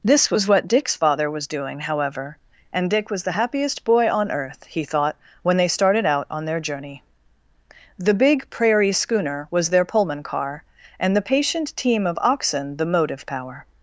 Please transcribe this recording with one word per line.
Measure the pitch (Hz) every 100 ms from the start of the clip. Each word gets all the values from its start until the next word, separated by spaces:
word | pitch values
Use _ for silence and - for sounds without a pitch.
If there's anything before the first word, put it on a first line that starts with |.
This | 202 294 -
was | 214 196
what | 196 175
Dick's | 240 -
father | - 156 143 151
was | 151
doing, | 147 147 135 139
however, | 151 151 143 139 135 147 _ _ _
and | - 180
Dick | 214 214
was | 190
the | 185
happiest | 170 240 277 285 -
boy | - 233 233
on | 214 208
earth, | 143 135 -
he | - 165
thought, | 143 151 147 - _ _
when | 175 180
they | 180
started | - 190 214
out | 185 143 -
on | 156
their | 156 165
journey. | 151 143 143 139 _ _ _ _ _ _ _ - - -
The | 185
big | 202 277 285 -
"prairie | - 226 214 196
schooner" | 190 - 220 151 143 147
was | 175 165
their | 180
Pullman | - 165 180 147
car, | 147 139 139 147 _ _ - -
and | 185 202
the | 202
patient | 269 285 330 302
team | - 254 226 180
of | 170
oxen | 240 277 - 143 139 143
the |
motive | 160 175 151 139
power. | - 135 127 127 - _